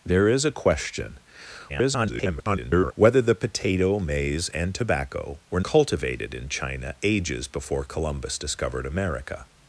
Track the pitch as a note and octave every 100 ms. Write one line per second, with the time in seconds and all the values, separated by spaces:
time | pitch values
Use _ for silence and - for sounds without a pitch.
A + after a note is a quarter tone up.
0 | - F2+ G#2 C3+ D3 - F#2+ D2+ - -
1 | G#1 - _ - - - - C#2+ C3 C#3
2 | G#2+ - F#2+ D2 - G2 A#1+ F2 F2 -
3 | G#2+ B2+ A#2 A2+ A#2 - G#2+ F#2 F#2 G#2
4 | E2 D2 C#2+ D#2 E2+ D2+ F2+ F#2+ A2+ D2
5 | C#2 - - C#2 _ F2+ F#2 D#3 C#3+ F2
6 | B1+ A#1+ A1 B1 C2+ - C2 C2 B1+ -
7 | G2+ G#2+ D#2+ B1 B1+ - - C#2 C2 -
8 | D#2+ C#2 - - D2+ - C2+ B1+ B1+ E2
9 | F#2+ B1+ - G1+ - _